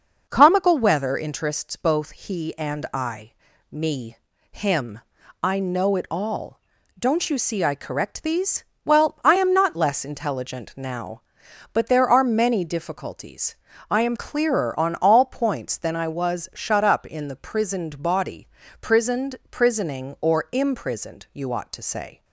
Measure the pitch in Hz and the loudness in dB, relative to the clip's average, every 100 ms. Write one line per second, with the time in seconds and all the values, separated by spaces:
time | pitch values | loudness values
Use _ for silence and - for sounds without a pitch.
0 | _ _ _ - 302 381 359 311 220 151 | _ _ _ 8 8 8 4 4 4 2
1 | 131 135 151 143 151 147 - - 165 151 | 0 -2 -4 -4 -4 -4 -8 -2 0 0
2 | 151 - - 180 160 - 151 147 139 135 | -2 -14 -8 -6 -6 -4 -6 -4 -6 -4
3 | 127 110 107 _ _ _ _ 147 160 139 | -6 -8 -16 _ _ _ _ -4 -2 -4
4 | 113 - _ _ _ - 208 165 120 107 | -8 -16 _ _ _ -4 0 0 -2 -12
5 | _ _ - _ 180 196 185 180 196 190 | _ _ -20 _ -2 0 -2 0 0 0
6 | - 175 214 175 - _ _ _ _ - | -2 -4 -4 -6 -8 _ _ _ _ -4
7 | 240 330 - 269 - 208 160 143 - 135 | -2 0 -2 -4 -2 0 0 -2 -4 -4
8 | 185 - 311 330 392 - _ _ - 302 | -4 -4 -4 -2 -2 -4 _ _ 2 4
9 | 311 _ 262 370 370 370 381 165 151 143 | 4 _ 2 4 4 4 2 2 0 0
10 | 139 147 151 131 123 127 110 - 135 123 | -8 -6 -4 -4 -6 -8 -10 -10 -8 -6
11 | 95 113 _ _ - - - 226 226 254 | -8 -12 _ _ -20 -20 -4 -2 2 2
12 | 262 254 262 220 240 226 165 170 - 151 | 6 4 4 2 2 0 -2 -4 -6 -10
13 | 127 90 78 65 - - _ - - 208 | -10 -12 -16 -10 -10 -10 _ -20 -4 0
14 | 240 240 - 294 311 208 120 - 165 170 | 0 -4 -6 -2 0 2 0 0 -2 2
15 | 190 226 262 - 226 139 - - 165 165 | 6 6 4 0 -2 -2 -4 -4 -2 -2
16 | 165 160 175 175 - - - 208 208 160 | -4 -2 -2 -4 -8 -12 0 2 4 2
17 | - 156 147 135 - 214 196 185 165 143 | 0 -10 -8 -10 -6 -4 -2 -4 -6 -4
18 | 165 185 160 82 - _ - - - 226 | -2 0 -2 -8 -20 _ -20 -18 2 2
19 | 226 247 269 262 _ - 247 220 170 135 | 2 -4 -4 -10 _ 2 2 2 -4 -6
20 | 131 - 165 160 - 254 277 262 139 117 | -10 -2 0 0 0 -2 0 -2 -4 -6
21 | - - - 143 135 117 - - - 104 | -8 -14 -16 -10 -6 -6 -6 -10 -8 -8
22 | - - _ | -10 -14 _